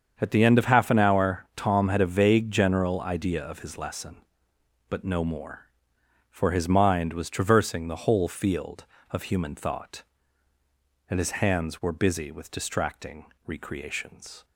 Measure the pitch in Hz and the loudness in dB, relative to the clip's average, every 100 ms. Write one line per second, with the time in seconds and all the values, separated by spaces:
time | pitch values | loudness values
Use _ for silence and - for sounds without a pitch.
0 | _ _ 104 110 113 120 117 123 - 113 | _ _ 0 4 6 6 6 4 6 4
1 | 101 98 95 92 _ - 110 101 98 98 | 6 4 2 -2 _ -6 0 2 2 2
2 | 90 92 101 113 110 104 95 95 90 90 | 2 4 4 4 2 2 2 2 0 -2
3 | 90 87 90 82 73 82 95 - 76 - | -4 -4 -2 -4 -6 -12 -12 -10 -10 -10
4 | 76 - _ _ _ _ _ _ _ 92 | -14 -16 _ _ _ _ _ _ _ -6
5 | 101 87 82 78 76 - _ _ _ _ | -2 -2 -2 -6 -10 -16 _ _ _ _
6 | _ _ _ - 95 90 82 95 101 90 | _ _ _ -2 0 0 2 4 6 4
7 | 82 82 82 - 95 113 - 87 82 80 | -2 -6 -8 -4 4 4 4 -6 -8 -4
8 | - 107 85 - 101 85 76 - _ _ | 0 2 0 -2 -2 -2 -6 -16 _ _
9 | _ - - 92 76 71 82 65 - - | _ -10 -4 -4 -4 -6 -6 -6 -10 -20
10 | _ _ _ _ _ _ _ _ _ _ | _ _ _ _ _ _ _ _ _ _
11 | _ 92 85 - 104 90 82 - 87 80 | _ -4 -4 -2 0 0 -4 -6 -8 0
12 | 98 85 73 73 - - - - 78 _ | -2 -2 -10 -14 -14 -10 -6 -4 -4 _
13 | - 76 - _ - 78 - 73 71 - | -16 -16 -20 _ -12 -12 -10 -12 -8 -10
14 | - - - - _ | -12 -18 -20 -20 _